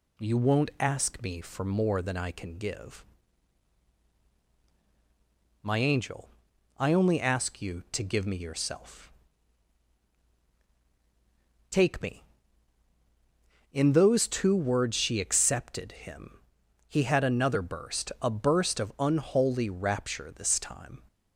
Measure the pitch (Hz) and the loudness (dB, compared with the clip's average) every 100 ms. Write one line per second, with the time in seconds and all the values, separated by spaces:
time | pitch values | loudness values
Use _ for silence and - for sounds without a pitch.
0 | _ _ 107 120 123 143 147 - 139 139 | _ _ -2 2 4 4 2 0 -2 0
1 | - - 95 87 - - 95 101 110 95 | -4 -4 -8 -8 -10 -6 -2 0 0 0
2 | 92 90 90 - 87 85 104 - - - | -2 -4 -6 -8 -14 -8 -8 -8 -14 -18
3 | - _ _ _ _ _ _ _ _ _ | -20 _ _ _ _ _ _ _ _ _
4 | _ _ _ _ _ _ _ _ _ _ | _ _ _ _ _ _ _ _ _ _
5 | _ _ _ _ _ _ 104 110 135 135 | _ _ _ _ _ _ -2 2 2 2
6 | - - - _ _ _ _ - 135 175 | -2 -12 -16 _ _ _ _ -2 2 4
7 | 185 165 127 127 - - 98 87 - - | 4 4 2 0 -2 -6 -8 -8 -8 -6
8 | 98 110 98 92 85 80 - - - - | -2 0 0 -4 -6 -6 -8 -8 -14 -20
9 | - - _ _ _ _ _ _ _ _ | -20 -20 _ _ _ _ _ _ _ _
10 | _ _ _ _ _ _ _ _ _ _ | _ _ _ _ _ _ _ _ _ _
11 | _ _ _ _ _ _ _ - 180 - | _ _ _ _ _ _ _ 4 4 2
12 | 104 - _ _ _ _ _ _ _ _ | -10 -10 _ _ _ _ _ _ _ _
13 | _ _ _ _ _ _ _ 139 143 147 | _ _ _ _ _ _ _ 2 6 8
14 | 196 233 - - 190 196 131 123 123 113 | 6 6 0 0 2 2 2 2 0 0
15 | - 107 92 - - 120 - - 95 - | -2 -2 0 2 2 0 -4 -12 -12 -16
16 | - 71 52 - _ _ _ _ _ 151 | -16 -14 -18 -20 _ _ _ _ _ -2
17 | 131 143 131 120 131 113 87 82 - - | 2 2 2 2 0 -2 -4 -10 -8 -8
18 | - - 123 107 143 170 180 - 107 - | -8 -4 -4 0 2 2 2 -2 -6 -2
19 | 139 160 - 135 131 123 110 90 98 101 | 0 0 0 2 2 0 -2 -2 -2 -2
20 | - - 73 - - - - - 87 - | -4 -10 -10 -8 -2 -2 -4 -14 -16 -20
21 | - _ _ | -20 _ _